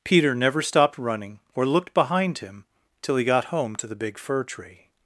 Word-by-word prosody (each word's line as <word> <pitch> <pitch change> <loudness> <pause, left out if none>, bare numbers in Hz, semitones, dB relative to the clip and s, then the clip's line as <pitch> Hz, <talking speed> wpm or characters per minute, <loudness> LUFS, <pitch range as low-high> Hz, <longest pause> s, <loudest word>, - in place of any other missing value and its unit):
Peter 165 -7 +5
never 130 +5 +1
stopped 145 -2 +4
running 110 -5 -6
or 130 - 0
looked 175 +7 0
behind 185 -1 +1
him 100 0 -16 0.4
till 140 - -1
he 125 - +2
got 125 0 +2
home 140 -10 -4
to 115 - -5
the 110 - -10
big 105 -1 -7
fir 135 -1 -3
tree. 90 -6 -15
130 Hz, 200 wpm, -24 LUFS, 110-150 Hz, 0.4 s, Peter